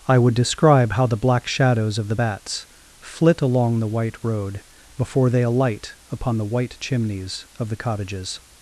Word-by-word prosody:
I 130 - +6
would 125 0 +5
describe 125 - +5
how 130 +5 +3
the 120 0 -1
black 125 +2 +1
shadows 115 -6 +2
of 110 -3 -3
the 115 - -2
bats 110 -4 -3 0.3
flit 165 -1 +2
along 125 -4 +2
the 110 - -1
white 115 +1 -3
road 100 -3 -4 0.4
before 125 0 +1
they 125 0 +2
alight 120 -2 0 0.2
upon 120 -4 -3
the 105 - -3
white 120 +3 -3
chimneys 105 -8 -4
of 115 -3 -5
the 115 - -5
cottages. 100 -5 -6
115 Hz, 175 wpm, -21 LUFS, 110-125 Hz, 0.4 s, I